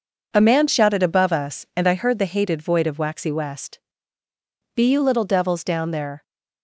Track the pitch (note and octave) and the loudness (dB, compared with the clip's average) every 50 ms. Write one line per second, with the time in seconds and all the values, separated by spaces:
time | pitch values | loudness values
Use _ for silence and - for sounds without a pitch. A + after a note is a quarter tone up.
0 | _ _ _ _ _ _ - G#3 G#3+ A3 B3 C#4+ D4+ D4 - - A3 G#3 G#3 F#3 | _ _ _ _ _ _ 2 4 4 6 6 4 2 2 2 2 2 2 4 2
1 | F#3 E3+ E3+ F#3+ F#3+ F3+ F3 D3 C#3+ C#3+ - - - _ _ F3+ F3 F3+ F3+ F3+ | 0 2 2 2 2 2 0 -2 -4 -6 -10 -14 -18 _ _ 0 0 0 0 0
2 | - B3 B3 G#3 G3+ E3+ F3 G3+ G3+ G3 E3+ D#3 D3+ - E3+ E3+ D#3+ D#3+ D3 D3 | -2 -2 0 -2 -4 -4 -2 -2 -2 -2 -2 -4 -2 0 0 0 0 -2 -2 -4
3 | D#3 D3+ D#3 - - E3 D3 D#3 D3+ C#3+ C#3 C#3 - - - _ _ _ _ _ | -6 -6 -6 -6 -6 -4 -4 -4 -4 -6 -8 -12 -14 -18 -18 _ _ _ _ _
4 | _ _ _ _ _ _ _ _ _ _ _ _ _ _ _ - A#3+ B3 C4+ C#4+ | _ _ _ _ _ _ _ _ _ _ _ _ _ _ _ 0 2 2 2 2
5 | C#4 C4+ B3 A#3 G#3+ F3+ G3+ F#3 F3+ F#3 F3 E3+ - - E3+ E3 E3 E3 E3 D3+ | 2 2 2 0 0 2 0 0 2 0 -2 -4 -4 -4 -4 -2 -2 -4 -4 -4
6 | D3 C#3+ C#3+ D3 _ _ _ _ _ _ _ _ | -6 -6 -10 -12 _ _ _ _ _ _ _ _